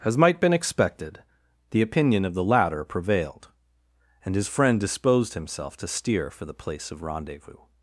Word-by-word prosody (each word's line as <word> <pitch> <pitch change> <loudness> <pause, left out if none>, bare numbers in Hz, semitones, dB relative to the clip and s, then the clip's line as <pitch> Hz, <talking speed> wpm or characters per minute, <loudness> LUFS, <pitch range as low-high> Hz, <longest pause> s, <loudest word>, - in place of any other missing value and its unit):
As 110 +3 0
might 170 +2 +6
been 175 -1 +5
expected, 165 -1 -1 0.5
the 110 - +2
opinion 110 -3 +3
of 90 - -4
the 90 0 -2
latter 85 -8 +3
prevailed, 90 -5 -3 0.8
and 95 0 -4
his 100 +1 0
friend 125 -2 +3
disposed 120 +3 +1
himself 80 -2 -9
to - - -9
steer - - -2
for - - -13
the - - -12
place - - -9
of 75 - -13
rendezvous. 75 -5 -11
105 Hz, 170 wpm, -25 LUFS, 85-125 Hz, 0.8 s, might